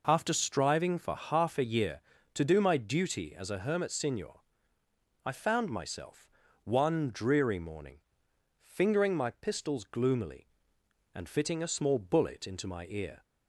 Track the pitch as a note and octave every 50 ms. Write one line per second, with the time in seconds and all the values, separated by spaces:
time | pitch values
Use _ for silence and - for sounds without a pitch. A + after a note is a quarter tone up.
0 | - - D#3 D#3+ - - D#3 - - - - C#3+ C3+ C#3 D3+ D#3+ F3 F3+ F3+ D#3+
1 | - - - - - - - D#3+ E3+ D#3+ - - C3 A#2 A2+ A#2 G#2 E2 C#2+ -
2 | _ _ _ _ _ _ _ - E3+ C#3 F3+ G#3 G3+ F#3+ E3+ C#3+ A2+ G#2 C3 E3
3 | F#3+ - - - E2+ D2 - - G2 G2 G#2 F#2+ G2 C3 D#3+ F3+ F3 - - -
4 | - D3 C3 G#2 D#2+ - - - _ _ _ _ _ _ _ _ _ _ _ _
5 | _ _ _ _ _ C3 C3+ - - G#3+ A3+ A#3+ A#3 F3 A2 F#2 D2+ - - -
6 | C2+ C2+ - - - _ _ _ _ _ _ _ _ G2+ G#2+ B2+ D3 D#3+ E3 D#3+
7 | D3+ C3 G#2 - G#2+ A#2+ C#3+ D3 C#3 A#2+ G2+ F2 E2 E2 D#2 D#2 D2 C2+ B1 -
8 | _ _ _ _ _ _ _ _ _ _ _ _ _ _ - - F3+ G#3+ G#3+ G3+
9 | G3+ G3 F#3 D#3 B2+ A#2 - _ - G#3+ G#3 - - D#3 D3 B2 G2 _ - A#2
10 | B2 C3 C3 B2 G2+ D#2 C2 - - _ _ _ _ _ _ _ _ _ _ _
11 | _ _ _ - F2 - - D#3 D3 - E3+ D#3+ D#3+ - - - D3 C#3 C#3 A#2+
12 | G2 - - E3 B2 C#2 C2 - - G2+ F#2+ F2+ - G2 F2+ E2+ F2 E2+ G#2 G#2
13 | F#2+ D#2 - - _ _ _ _ _